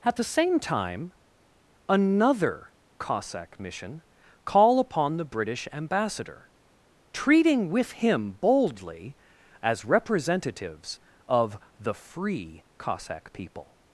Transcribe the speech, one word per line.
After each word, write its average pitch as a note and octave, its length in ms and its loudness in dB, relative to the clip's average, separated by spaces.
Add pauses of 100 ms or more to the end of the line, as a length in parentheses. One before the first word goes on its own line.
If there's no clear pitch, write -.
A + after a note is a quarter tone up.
At A#3+ 140 0
the A#3+ 80 -2
same E4+ 360 2
time G#2+ 520 -4 (760)
another G3 800 2 (260)
Cossack - 600 -6
mission G2 420 -10 (440)
call A#3 340 6
upon D#3+ 380 -2
the E3 80 -4
British A2 480 -4
ambassador, D#3+ 800 -6 (600)
treating D4 580 4
with A3+ 220 0
him B2+ 400 0
boldly A#2+ 840 0 (460)
as A2+ 220 0
representatives C3 1160 -2 (280)
of A2+ 300 2 (200)
"the G#2 160 -4
free B2 720 -8 (140)
Cossack - 560 -6
people." - 460 -14 (140)